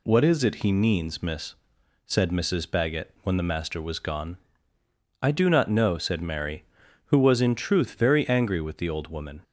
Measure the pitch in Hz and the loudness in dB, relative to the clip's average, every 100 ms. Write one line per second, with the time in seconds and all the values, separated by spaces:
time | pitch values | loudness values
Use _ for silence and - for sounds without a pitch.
0 | - 113 156 165 123 - 104 98 113 95 | 4 4 4 4 2 0 0 2 2 0
1 | 80 - 85 76 - - _ _ _ _ | -2 -6 -6 -6 -10 -16 _ _ _ _
2 | _ - 90 87 82 87 - 90 82 80 | _ 0 0 0 -2 -4 -2 -2 -2 -6
3 | - _ 98 92 87 80 80 85 80 80 | -10 _ -4 -2 -2 -4 -6 -8 -6 -6
4 | - 76 80 87 _ _ _ _ _ _ | -6 -6 -8 -12 _ _ _ _ _ _
5 | _ _ 135 151 185 160 - 107 110 82 | _ _ -2 2 4 4 4 2 2 0
6 | - 82 85 76 73 78 _ _ - _ | -4 -4 -4 -4 -6 -8 _ _ -20 _
7 | _ 143 131 120 123 117 - 196 117 - | _ 4 4 4 2 0 0 0 0 0
8 | 117 151 - 123 117 87 78 - 85 78 | 2 2 2 0 0 -2 -4 -4 -4 -4
9 | 76 80 73 76 _ | -6 -10 -10 -14 _